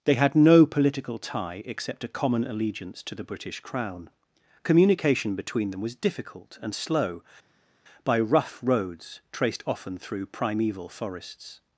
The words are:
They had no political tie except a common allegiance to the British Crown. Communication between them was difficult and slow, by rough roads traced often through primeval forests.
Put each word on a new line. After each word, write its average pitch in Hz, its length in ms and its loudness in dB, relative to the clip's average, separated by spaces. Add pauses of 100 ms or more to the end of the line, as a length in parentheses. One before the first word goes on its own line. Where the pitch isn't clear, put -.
They 143 100 6
had 139 180 2
no 160 320 10
political 139 540 -2
tie 92 440 -8
except - 400 -10
a 120 40 -8
common 120 400 0
allegiance 107 560 -6
to - 100 -12
the - 100 -12
British - 360 -10
Crown. 95 500 -8 (540)
Communication 165 720 4
between 101 340 -4
them 95 120 -8
was 117 140 -6
difficult - 680 -6
and 110 140 -8
slow, 101 500 -4 (800)
by 117 160 2
rough 120 420 2
roads 101 600 -2 (100)
traced - 340 -2
often 98 320 -6
through 98 280 -8
primeval 107 640 -4
forests. - 720 -12 (160)